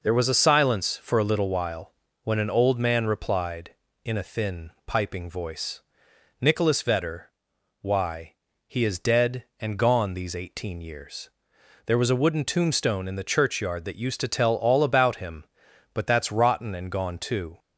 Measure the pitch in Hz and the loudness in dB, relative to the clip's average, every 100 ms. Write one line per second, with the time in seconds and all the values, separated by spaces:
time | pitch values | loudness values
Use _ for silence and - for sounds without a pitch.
0 | 107 120 123 123 160 147 139 107 - - | 2 2 2 4 4 6 4 2 -2 -8
1 | - 117 104 104 98 92 87 82 98 _ | 0 0 2 2 2 0 -2 -6 -12 _
2 | _ _ - 110 107 107 127 120 120 120 | _ _ -2 0 2 4 4 4 2 2
3 | 113 104 - 95 87 85 85 _ _ _ | 0 -2 0 -2 -2 -8 -12 _ _ _
4 | - 110 - - 101 87 82 _ - 113 | -4 -4 -4 -4 -4 -4 -12 _ -4 -2
5 | 104 95 87 87 82 80 - - _ _ | -2 -6 -8 -6 -6 -8 -10 -12 _ _
6 | _ _ _ _ 135 - 165 139 - 104 | _ _ _ _ -2 2 0 2 0 0
7 | 85 85 - _ _ _ _ _ 98 98 | -2 -10 -16 _ _ _ _ _ -2 0
8 | 90 82 80 _ _ _ _ 127 110 92 | 0 -6 -14 _ _ _ _ -2 0 0
9 | - 117 120 127 - _ 110 101 117 123 | 2 2 2 -2 -14 _ -6 0 2 2
10 | 101 90 90 90 90 - 104 85 82 73 | 0 -4 -6 -8 -8 -8 -8 -8 -10 -12
11 | 71 - - _ _ _ _ - - 120 | -14 -16 -18 _ _ _ _ -14 -2 2
12 | 120 127 156 156 139 180 170 - 123 98 | 2 4 2 2 -2 0 2 2 0 -2
13 | 92 95 - - 135 - 98 87 85 90 | -4 -6 -2 0 2 0 -4 -4 -6 -6
14 | 123 - 127 - 117 113 113 135 143 131 | -6 -4 -4 0 2 2 4 4 4 4
15 | 127 - 90 80 - _ _ _ _ 110 | 4 0 -10 -10 -16 _ _ _ _ -6
16 | 107 120 - 107 120 117 113 90 90 95 | 2 2 2 2 4 2 -4 -6 -4 -2
17 | 92 85 - 110 82 80 _ | -4 -6 -4 -4 -4 -12 _